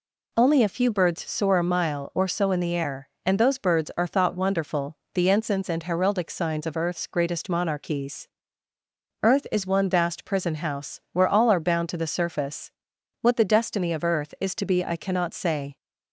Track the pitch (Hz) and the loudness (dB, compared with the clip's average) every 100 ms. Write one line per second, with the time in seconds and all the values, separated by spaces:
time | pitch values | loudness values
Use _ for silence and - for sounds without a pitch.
0 | _ _ _ - 262 294 208 - 247 208 | _ _ _ 2 4 6 4 2 0 4
1 | 180 170 - - 196 185 175 180 165 143 | 2 0 -8 -2 2 4 2 0 0 -2
2 | 143 - 190 - 196 180 175 175 160 135 | -4 -2 -2 0 0 2 0 0 -2 -6
3 | - _ - 190 247 269 185 165 156 - | -14 _ -2 2 2 2 0 0 0 -4
4 | 175 196 180 170 190 185 151 147 139 - | -2 0 0 0 -2 -2 -2 -4 -4 -10
5 | _ - 180 208 - 196 190 170 165 170 | _ 0 2 2 2 -2 -2 -4 -2 0
6 | 190 185 170 - 165 156 156 156 175 175 | 0 0 -6 -4 -2 -2 -4 -2 -4 -4
7 | - 175 170 170 - 175 175 147 - 147 | -4 -2 0 -2 -2 -2 -2 -4 -4 -4
8 | 139 - - _ _ _ _ _ _ _ | -4 -10 -18 _ _ _ _ _ _ _
9 | _ _ 220 277 - 214 185 190 196 175 | _ _ 2 2 0 -4 0 0 2 2
10 | 170 - - 190 175 151 160 139 143 - | 0 -4 -4 -2 -2 -4 -4 -6 -8 -16
11 | _ 175 185 208 240 180 165 170 170 165 | _ 0 2 4 4 2 2 0 -2 -4
12 | 160 - 170 - 143 - - _ _ _ | -4 -2 -2 -2 -6 -8 -16 _ _ _
13 | _ _ 233 240 196 214 226 202 180 160 | _ _ 0 2 4 2 2 -2 -2 0
14 | 170 160 147 - 190 - 175 180 - 170 | 0 0 -2 -6 -6 -4 0 0 0 -4
15 | - 185 175 - 175 151 139 - _ _ | -2 -2 -2 -4 -4 -2 -6 -12 _ _
16 | _ | _